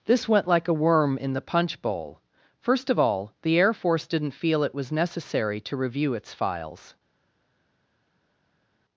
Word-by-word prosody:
This 235 +2 +3
went 210 -4 +4
like 170 -1 +3
a 170 - +3
worm 155 -3 +3
in 135 0 -3
the 130 - -3
punch 170 0 -1
bowl. - - -5 0.4
First 255 +1 0
of 255 - +2
all, 100 +3 +1
the 165 0 +2
Air 200 +5 +6
Force 165 -6 -1
didn't 150 -4 -2
feel 155 +2 0
it 140 - -3
was 140 -3 -6
necessary 155 -10 -2
to 140 - -6
review 130 +1 -1
its 110 - -9
files. 80 -3 -6
155 Hz, 160 wpm, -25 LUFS, 135-175 Hz, 0.4 s, Air